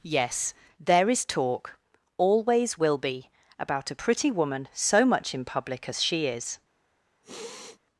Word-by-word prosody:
Yes, -, -, -1 dB, 0.3 s
there 180 Hz, +3 st, +5 dB
is 250 Hz, 0 st, +2 dB
talk, 125 Hz, -1 st, -3 dB, 0.4 s
always 220 Hz, +1 st, +3 dB
will 155 Hz, -3 st, +2 dB
be 130 Hz, -2 st, -6 dB, 0.3 s
about 135 Hz, -1 st, -4 dB
a 145 Hz, -, -9 dB
pretty 235 Hz, -, +1 dB
woman 140 Hz, -, -2 dB
so 210 Hz, +4 st, +5 dB
much 250 Hz, -, +1 dB
in 130 Hz, -2 st, -7 dB
public 130 Hz, -1 st, -7 dB
as -, -, -1 dB
she 160 Hz, -3 st, +1 dB
is. 120 Hz, -1 st, -6 dB
160 Hz, 135 wpm, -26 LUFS, 135-220 Hz, 0.4 s, there